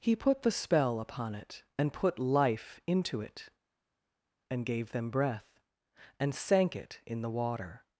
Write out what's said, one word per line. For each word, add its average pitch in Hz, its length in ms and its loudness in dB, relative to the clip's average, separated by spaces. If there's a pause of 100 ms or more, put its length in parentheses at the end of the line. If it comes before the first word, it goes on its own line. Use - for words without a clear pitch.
He 226 140 4
put 269 260 2
the 240 80 4
spell 135 500 2
upon 110 360 -6
it - 260 -14 (160)
and 147 160 0
put - 240 0
life 131 720 0
into 175 340 0
it, - 300 -12 (1000)
and 123 160 -2
gave 117 280 -4
them 117 180 -4
breath, 127 480 -2 (600)
and 139 140 0
sank 190 420 2
it - 300 -12
in 117 160 -6
the 117 80 -2
water. 113 560 -4 (140)